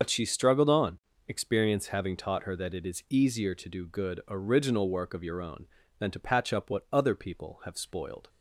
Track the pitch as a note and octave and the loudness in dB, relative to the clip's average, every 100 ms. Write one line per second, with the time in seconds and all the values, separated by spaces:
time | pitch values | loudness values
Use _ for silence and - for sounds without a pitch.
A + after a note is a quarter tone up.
0 | - - A2 - B2+ C3 D3 D3+ G#2+ F2+ | -2 -2 -2 2 4 6 6 4 2 -4
1 | _ _ - - - A2 A2 G2+ - G2 | _ _ -10 -8 0 4 4 2 0 -2
2 | F#2+ F#2 - F#2+ - F#2 F#2 F#2 F#2 F2 | -2 -4 -2 -4 -4 -6 -4 -4 -6 -8
3 | _ C3+ C3+ A2+ G2 F2+ F#2 F#2 F2 G#2 | _ 4 4 2 -2 -2 -8 -8 -6 -4
4 | F#2+ F2+ - G2 G2 C3+ C#3 A2 G2 F#2 | -4 -4 -6 -6 2 2 4 2 2 0
5 | F2+ F2+ E2 F2 E2+ - - _ _ _ | -4 -6 -6 -6 -8 -12 -18 _ _ _
6 | G#2 - - B2 - G#2+ - G2+ _ C#3 | -6 -4 0 0 2 -2 -2 -6 _ 2
7 | C3+ G2 F#2+ E2+ D#2 - - - - F#2 | 2 -2 -6 -10 -12 -12 -12 -10 -8 -8
8 | C#2 - - _ | -8 -10 -18 _